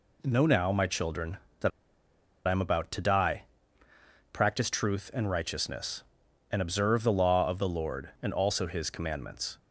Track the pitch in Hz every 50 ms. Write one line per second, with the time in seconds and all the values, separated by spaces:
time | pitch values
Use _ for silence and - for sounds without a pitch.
0 | _ _ _ _ - 139 120 123 151 160 131 92 87 92 101 98 95 90 - -
1 | 87 82 80 82 82 82 95 - - _ _ _ - 95 _ _ _ _ _ _
2 | _ _ _ _ _ _ _ _ _ 90 92 95 95 90 92 82 82 - - -
3 | 85 101 98 98 92 82 76 - - _ _ _ _ _ _ _ - _ - -
4 | - - - _ _ _ - - 107 107 - - 117 - - - - 104 98 98
5 | - - - 131 110 101 90 85 82 - - 73 - - 65 58 - - - -
6 | - _ _ _ _ _ _ _ _ _ - 101 92 85 90 101 101 104 113 117
7 | 110 120 104 95 90 90 90 90 85 78 90 95 98 92 85 82 80 78 64 67
8 | 69 - - _ - 107 - - 95 101 - - 95 82 92 85 76 - - -
9 | 85 80 78 71 62 50 50 - - - - - _ _